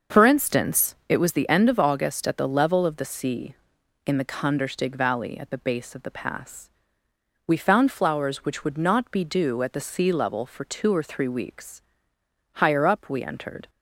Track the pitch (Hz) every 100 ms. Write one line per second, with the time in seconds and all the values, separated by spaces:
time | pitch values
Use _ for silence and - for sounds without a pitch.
0 | _ 214 226 294 - 131 - - - -
1 | _ 117 170 - 131 165 233 233 147 139
2 | 147 - 143 139 139 139 160 185 180 151
3 | 135 - 131 120 131 - _ _ _ _
4 | - 139 135 - 147 143 135 - 135 131
5 | 127 123 104 - 135 131 - 120 - -
6 | - - - - - - - _ _ _
7 | _ _ _ _ - 165 - 208 269 -
8 | 175 151 139 139 - - 156 143 170 226
9 | 247 196 160 185 151 120 123 143 - -
10 | 180 170 107 104 127 - 139 - 214 180
11 | 147 - 131 123 85 - - - _ _
12 | _ _ _ _ _ - 165 143 156 208
13 | - 131 - - - - - _